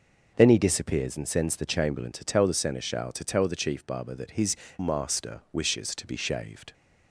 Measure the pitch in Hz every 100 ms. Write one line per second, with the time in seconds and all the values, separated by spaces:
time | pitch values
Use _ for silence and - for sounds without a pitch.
0 | _ _ _ - 123 113 92 - - 76
1 | 65 76 71 82 80 - 76 - 76 65
2 | 60 - - 104 98 82 80 64 - 60
3 | 62 - - 101 95 85 - 71 - 64
4 | 60 65 65 - 101 - - - 90 73
5 | 65 - 57 57 _ - 80 55 52 -
6 | - 62 - 64 53 53 - _ _ _
7 | _